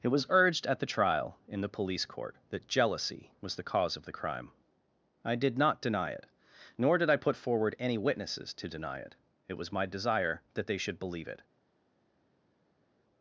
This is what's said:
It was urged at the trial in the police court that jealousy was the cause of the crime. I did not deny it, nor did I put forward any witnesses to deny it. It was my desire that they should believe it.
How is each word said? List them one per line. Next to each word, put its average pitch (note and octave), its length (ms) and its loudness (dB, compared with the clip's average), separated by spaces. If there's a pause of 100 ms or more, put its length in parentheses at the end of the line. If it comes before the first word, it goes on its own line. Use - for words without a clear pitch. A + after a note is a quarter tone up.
It B2 60 2
was C3+ 200 4
urged F3+ 360 4
at C3 140 0
the C#3 80 -2
trial E2+ 500 2 (100)
in G2+ 140 -4
the G2+ 80 -2
police F#2 360 -2
court - 320 -10 (120)
that - 180 -6
jealousy - 720 0
was F#2+ 160 -8
the - 140 -10
cause F2+ 260 2
of - 100 -12
the F2 80 -10
crime. C2 400 -6 (760)
I A#2 100 0
did B2 220 0
not D3 240 2
deny F#2+ 300 0
it, - 140 -10 (520)
nor D3 200 4
did E3 120 2
I C#3+ 80 6
put C#3+ 180 2
forward A2 420 0
any A#2+ 200 0
witnesses - 560 -2
to - 160 -8
deny D2+ 300 -6
it. - 160 -14 (320)
It F#2+ 100 -6
was F2 140 -8
my G2 160 0
desire F#2+ 540 0 (120)
that G2+ 140 -4
they G2+ 100 0
should F2+ 220 -4
believe F2 300 -6
it. - 140 -10 (1800)